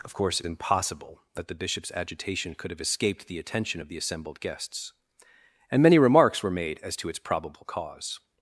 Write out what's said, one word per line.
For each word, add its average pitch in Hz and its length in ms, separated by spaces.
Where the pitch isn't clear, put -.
Of - 100
course 95 260
it - 80
impossible 85 760
that 85 120
the 87 80
bishop's - 360
agitation 90 640
could - 160
have 78 100
escaped - 460
the 87 120
attention 104 420
of 76 100
the 85 80
assembled 78 420
guests, - 540
and 139 120
many 165 160
remarks 135 440
were 98 80
made 82 300
as 95 160
to 85 120
its 82 100
probable 82 460
cause. - 540